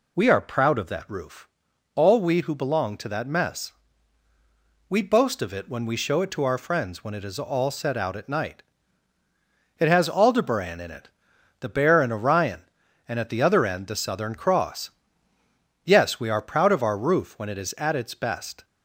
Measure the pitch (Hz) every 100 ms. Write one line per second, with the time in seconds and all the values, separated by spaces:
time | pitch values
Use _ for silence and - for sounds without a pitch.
0 | _ - 240 127 - - 135 131 87 85
1 | - 101 85 - - _ _ _ _ -
2 | 170 233 170 175 165 143 135 156 113 104
3 | 113 104 123 165 139 - - _ _ _
4 | _ _ _ _ _ _ _ _ _ 196
5 | 190 214 269 - 107 92 - 120 117 113
6 | - 147 190 - 131 127 - 175 101 90
7 | 110 104 98 98 135 135 135 - 151 120
8 | 92 98 - 147 120 - _ _ _ _
9 | _ _ _ _ _ _ _ _ 160 180
10 | 160 170 226 247 156 110 87 85 85 76
11 | - _ _ _ _ _ - 143 147 165
12 | 127 110 120 165 147 87 _ _ _ _
13 | - 117 113 113 156 196 110 92 98 107
14 | - 95 110 113 185 185 82 - - _
15 | _ _ _ _ _ _ _ _ - 196
16 | 113 - 113 107 - 151 196 180 113 101
17 | 131 175 90 - 104 98 92 - 151 151
18 | 113 - 120 87 - - _ _